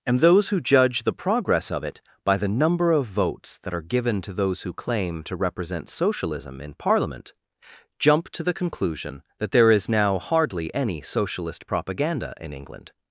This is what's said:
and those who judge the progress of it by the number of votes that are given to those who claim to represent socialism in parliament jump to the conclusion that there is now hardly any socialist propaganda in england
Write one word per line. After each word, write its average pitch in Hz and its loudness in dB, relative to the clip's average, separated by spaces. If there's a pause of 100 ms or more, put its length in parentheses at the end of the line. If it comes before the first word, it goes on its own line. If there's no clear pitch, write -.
and 127 2
those 175 6
who 196 0
judge 127 4
the 107 0
progress 180 0
of 76 -2
it 73 -8 (220)
by 98 4
the 95 -2
number 165 2
of 147 2
votes 92 -2
that 85 -6
are 85 -4
given 110 0
to 95 -10
those 95 0
who 90 -6
claim 90 -4
to - -6
represent 87 -4
socialism 73 -4
in 73 -10
parliament 113 -4 (680)
jump 151 4
to - -8
the 170 -2
conclusion 78 -4 (160)
that 104 -4
there 117 6
is 107 4
now 104 2
hardly 104 -2
any 104 -2
socialist - -4
propaganda 98 -2
in 76 -8
england - -12 (180)